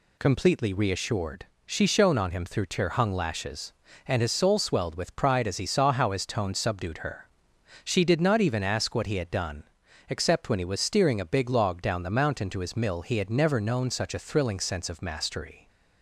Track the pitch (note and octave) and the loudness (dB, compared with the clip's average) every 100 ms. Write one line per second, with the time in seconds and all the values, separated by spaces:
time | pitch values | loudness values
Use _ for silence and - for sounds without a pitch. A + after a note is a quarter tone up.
0 | _ _ D3 B2+ F#3 E3 A2 F#2+ G#2 F2+ | _ _ 2 4 2 2 -2 0 0 0
1 | - G#2+ D#2+ - - _ - - G#3 - | -2 -2 -4 -8 -18 _ -10 0 2 6
2 | G3 C3 F#2 F2+ F2 - G2 - F2+ - | 4 4 0 -4 -4 -4 -4 -2 -2 0
3 | A2+ F#2 E2 - - C#2 - _ _ - | 0 0 -2 -4 -8 -10 -14 _ _ -18
4 | - B2+ A#2 - F#3 G#3 - A#2+ F2 E2 | -2 0 0 2 2 2 2 0 0 -4
5 | F2 - C#3+ B2+ G#2+ F2 F#2 - C#3 B2 | -10 0 2 2 0 -4 -2 2 2 4
6 | A#2 F#2+ - - G2 F#2+ A#2+ G2 F2+ D2+ | 0 0 -4 -4 -4 -2 -2 -2 -6 -6
7 | - - - _ _ _ _ - - - | -10 -10 -20 _ _ _ _ -16 0 2
8 | E3+ E3 F3+ A3 F#3 A2 G2 A2 - A#2 | 4 4 4 4 2 2 0 0 0 -2
9 | G2 G2 E2+ G2+ E2 D2 - _ _ - | -2 -4 -2 -4 -4 -10 -16 _ _ -20
10 | - - - E3 - G#2 F2 G2 - G#3 | -10 -2 2 2 2 -2 -2 -2 0 4
11 | E3+ G#2+ F2+ C3+ A#2+ B2 G2+ F2 G2+ F2 | 4 2 0 0 2 2 2 2 -2 -2
12 | F2 A#2 D3 C3 F#2+ G2+ F2+ - A2+ F2 | 0 0 0 0 -4 -4 -4 -2 -2 -4
13 | - A#2 G2 A#2+ D#3+ C3 G#2 B2 B2+ - | -2 -2 0 2 2 2 0 0 -2 -4
14 | G2+ F#2 - D3+ C3 F#2+ - F#2 - E2+ | -6 -6 -2 0 0 -2 -4 -4 -6 -8
15 | F#2 D#2+ - F#2+ D#2+ - _ _ _ _ | -8 -6 -6 -8 -10 -16 _ _ _ _